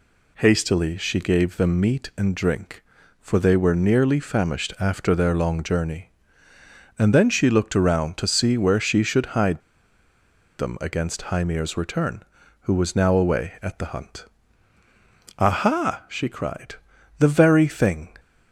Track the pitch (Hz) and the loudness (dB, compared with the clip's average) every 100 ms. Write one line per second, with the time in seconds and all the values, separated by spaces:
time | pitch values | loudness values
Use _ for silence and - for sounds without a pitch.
0 | _ _ _ - 113 107 - 92 82 87 | _ _ _ 2 4 4 0 -2 -2 -4
1 | - 92 - 87 90 - 90 87 104 131 | -4 -4 0 2 0 0 0 2 0 -2
2 | - - 98 90 90 78 - - _ _ | -8 -4 -4 0 -2 -2 -8 -20 _ _
3 | _ _ - 95 95 92 90 87 95 120 | _ _ -4 2 4 4 2 2 2 2
4 | 135 143 - 117 87 69 - - 98 95 | 2 -2 -2 -2 -2 -4 -8 -4 -4 -2
5 | - 87 87 85 85 82 82 87 80 80 | -2 0 2 0 0 -2 -2 -2 -2 -8
6 | - _ _ _ _ - - - - - | -14 _ _ _ _ -20 -20 -20 -20 0
7 | 107 131 233 - 135 110 107 101 90 82 | 4 4 2 2 2 2 2 0 2 0
8 | 78 - - - 120 120 92 104 - 104 | -2 -6 -4 0 0 0 2 0 0 0
9 | 110 131 127 117 101 85 _ _ _ _ | 0 -2 -2 -2 0 -2 _ _ _ _
10 | _ _ _ _ _ - 65 60 78 87 | _ _ _ _ _ -8 -8 -6 -6 -4
11 | 82 - - 90 87 82 80 - 85 - | -6 -8 -6 -2 -2 -2 -4 -6 -6 -4
12 | 165 - _ _ _ _ - 92 87 98 | -6 -8 _ _ _ _ -2 0 0 2
13 | 92 92 90 67 85 - 98 - - 65 | 2 2 2 0 -4 -10 -12 -10 -10 -10
14 | - - - _ _ _ _ _ _ _ | -14 -20 -20 _ _ _ _ _ _ _
15 | _ _ - - 98 92 208 320 285 - | _ _ -20 0 0 2 0 0 -4 -6
16 | _ - 127 - 71 - - - _ _ | _ -8 -8 -6 -10 -10 -16 -20 _ _
17 | _ _ 147 147 160 156 156 - 110 80 | _ _ 2 6 6 6 2 2 0 0
18 | 82 - _ _ _ | -12 -20 _ _ _